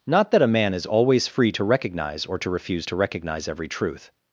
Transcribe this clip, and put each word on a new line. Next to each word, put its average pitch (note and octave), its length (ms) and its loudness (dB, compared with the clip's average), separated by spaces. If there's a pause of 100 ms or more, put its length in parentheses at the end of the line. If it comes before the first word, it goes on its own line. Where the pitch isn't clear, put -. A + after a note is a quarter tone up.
Not F#3+ 240 2
that G3+ 100 6
a C3 60 6
man A2 260 2
is F2+ 140 -6
always A#2 400 4
free A#2 240 2
to G2+ 120 -4
recognize F2 640 -2
or F#2 140 -6
to F#2+ 100 -6
refuse F2 380 -4
to - 100 -6
recognize E2+ 540 -4
every D#2+ 180 -8
truth. - 440 -6 (220)